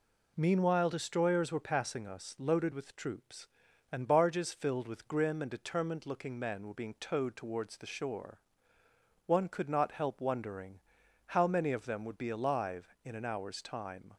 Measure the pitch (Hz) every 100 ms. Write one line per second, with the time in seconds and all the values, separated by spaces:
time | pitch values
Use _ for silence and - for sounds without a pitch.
0 | _ _ _ - 160 190 180 180 175 160
1 | - 170 170 175 165 160 - 147 127 123
2 | 101 95 - - 139 165 160 135 - -
3 | 147 110 _ - - _ _ _ _ 135
4 | 123 151 170 170 170 - 147 127 113 113
5 | - 151 156 156 135 131 - 170 165 160
6 | 143 131 143 120 120 101 104 104 110 -
7 | - 156 131 - 117 113 110 - 113 -
8 | 139 101 - - _ _ _ _ _ _
9 | _ _ - 175 185 - 139 147 147 -
10 | 143 - 131 123 107 95 95 95 _ _
11 | _ _ - 180 175 180 156 123 - 110
12 | 110 107 120 110 131 135 98 90 - _
13 | 131 110 120 107 98 - - 123 101 92
14 | 98